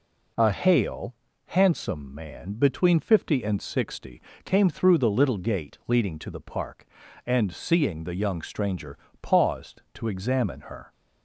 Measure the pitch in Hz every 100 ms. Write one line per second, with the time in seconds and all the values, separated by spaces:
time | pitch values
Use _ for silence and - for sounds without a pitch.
0 | _ _ _ - 110 92 185 165 80 67
1 | 98 _ _ _ _ 180 190 - - 80
2 | 67 71 80 65 80 107 139 - 180 165
3 | - 214 - 135 110 101 - - 113 -
4 | - 60 - - - 196 190 - 185 170
5 | 123 104 139 104 95 98 73 - - 120
6 | 101 78 - 80 - - 78 - _ -
7 | - - - 123 104 - - 170 127 80
8 | 82 90 101 87 - - 101 92 71 -
9 | _ _ - 185 117 67 - - _ -
10 | 113 95 104 131 107 71 - - - _
11 | _ _